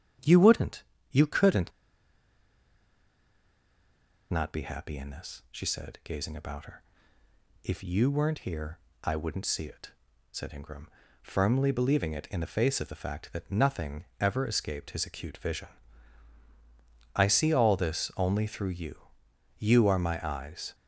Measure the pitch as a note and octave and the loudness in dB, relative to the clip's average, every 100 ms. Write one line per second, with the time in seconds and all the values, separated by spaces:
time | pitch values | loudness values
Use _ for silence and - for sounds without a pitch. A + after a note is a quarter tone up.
0 | _ _ - F3 G3+ A#3 F2 - _ _ | _ _ 6 10 10 8 2 -6 _ _
1 | _ B2+ D3+ - G3 G2 E2+ _ _ _ | _ 2 2 4 4 4 -4 _ _ _
2 | _ _ _ _ _ _ _ _ _ _ | _ _ _ _ _ _ _ _ _ _
3 | _ _ _ _ _ _ _ _ _ _ | _ _ _ _ _ _ _ _ _ _
4 | _ _ _ E2+ D2 D#2 C#2 C#2 - C#2+ | _ _ _ -4 -2 -6 -8 -10 -8 -10
5 | C#2 C#2 - - _ - F2+ - - - | -8 -12 -14 -16 _ -8 -8 -6 -10 -14
6 | - D2+ D2 D#2 D2 D2 - - _ _ | -10 -8 -6 -8 -8 -10 -12 -20 _ _
7 | _ _ _ _ _ _ - F2+ F2+ F#2 | _ _ _ _ _ _ -6 -6 -2 0
8 | C3 C#3+ D3+ D3+ - D#2 D#2 E2 _ _ | 2 2 -2 -2 -4 -4 -6 -10 _ _
9 | - D#2 D#2+ F#2 - - D#2 - - _ | -4 -2 -2 -4 -6 -6 -8 -12 -20 _
10 | _ _ _ - - D2 C#2+ D2 D2 - | _ _ _ -10 -10 -10 -10 -12 -14 -20
11 | _ _ - - G2 C3 C#3 B2+ B2 C#3+ | _ _ -4 2 4 4 2 2 2 2
12 | D#2+ D#2 - F2+ E2 - B2+ - - - | 0 -6 -6 -4 -2 0 0 0 -6 -6
13 | D2 D2 - E2 - G2 C3+ - D2+ D2 | -8 -8 -8 -10 -4 0 0 0 -6 -8
14 | - _ G2+ A#2 C3+ - - D2 - E2+ | -12 _ -2 0 -4 -4 -6 -8 -8 -8
15 | - - D#2 - E2+ D#2+ - - - - | -8 -8 -12 -6 -4 -4 -10 -20 -20 -20
16 | - - - - - - - - - - | -20 -20 -20 -20 -20 -20 -20 -20 -20 -20
17 | - - G2 - D#3 D3+ A2 F#2 E2+ D#2+ | -6 2 2 4 2 4 4 4 0 -2
18 | - - F#2 G2+ G#2+ - G2 F2+ D#2 - | -6 0 2 2 -2 -4 -4 -4 -8 -10
19 | - _ _ _ _ _ G#2+ A#2+ G#2 F#2+ | -20 _ _ _ _ _ 4 6 6 4
20 | F2 E2 D#2 C#2 C#2+ D#2 - - | 0 -2 -4 -6 -10 -12 -14 -14